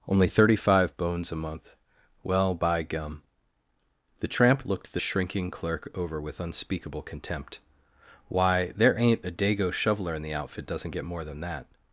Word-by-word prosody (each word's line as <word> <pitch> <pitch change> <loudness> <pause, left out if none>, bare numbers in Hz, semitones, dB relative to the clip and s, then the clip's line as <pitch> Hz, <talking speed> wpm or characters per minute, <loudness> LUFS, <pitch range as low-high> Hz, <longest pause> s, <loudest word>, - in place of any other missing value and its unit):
"Only 95 -1 +5
thirty 110 +4 +6
five 95 -6 +4
bones 85 -1 -2
a - - -4
month? 80 0 -8 0.5
Well, 95 0 +2
by 85 0 +1
gum!" 75 -1 -7 1.0
The - - -3
tramp 130 +2 +5
looked 95 -5 -5
the - - -1
shrinking 90 -1 -1
clerk 80 -2 -6
over 80 -4 -5
with 75 0 -9
unspeakable 85 -1 -4
contempt. - - -8 0.7
"Why, 90 -1 +2
there 110 - +5
ain't 115 -4 +3
a 90 - -4
Dago 100 0 +1
shoveler 100 -6 0
in 80 - -6
the 75 0 -6
outfit 75 -2 -7
doesn't - - -5
get - - -5
more 85 -1 -6
than 75 0 -11
that! 85 -7 -7
90 Hz, 165 wpm, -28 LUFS, 80-95 Hz, 1.0 s, thirty